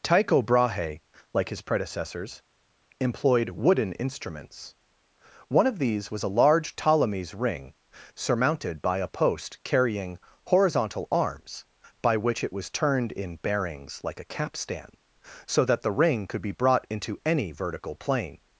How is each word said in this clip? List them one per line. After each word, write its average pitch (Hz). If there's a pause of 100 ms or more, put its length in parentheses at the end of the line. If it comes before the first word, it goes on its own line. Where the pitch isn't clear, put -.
Tycho 170
Brahe, 104 (300)
like 95
his 104
predecessors, 95 (580)
employed 123
wooden 110
instruments. - (720)
One 175
of 233
these 110
was 107
a 98
large 151
Ptolemy's 107
ring, 85 (400)
surmounted 120
by 92
a 90
post -
carrying 104 (280)
horizontal 139
arms, 101 (340)
by 117
which 113
it -
was 98
turned 135
in 90
bearings 90
like 80
a -
capstan, - (560)
so -
that 120
the 107
ring 117
could 104
be 101
brought 127
into 107
any 143
vertical 80
plane. 113 (200)